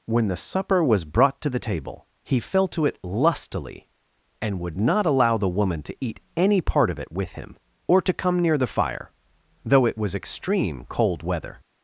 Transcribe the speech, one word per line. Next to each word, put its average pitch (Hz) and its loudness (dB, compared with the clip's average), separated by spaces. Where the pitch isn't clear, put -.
When 117 2
the 92 0
supper 185 0
was 107 2
brought 123 2
to 151 -2
the 123 -2
table, 78 -6
he 131 0
fell 190 0
to - -2
it - 0
lustily, 90 -2
and 101 -4
would 85 -4
not 170 2
allow 127 2
the 98 0
woman 90 0
to - -10
eat 113 -6
any 196 4
part 120 2
of 71 -6
it 71 -10
with 90 -4
him, - -12
or 180 4
to - 0
come 180 0
near 165 2
the 131 0
fire, 65 -4
though 127 6
it - 0
was 104 -2
extreme 98 -2
cold 92 0
weather. 80 -4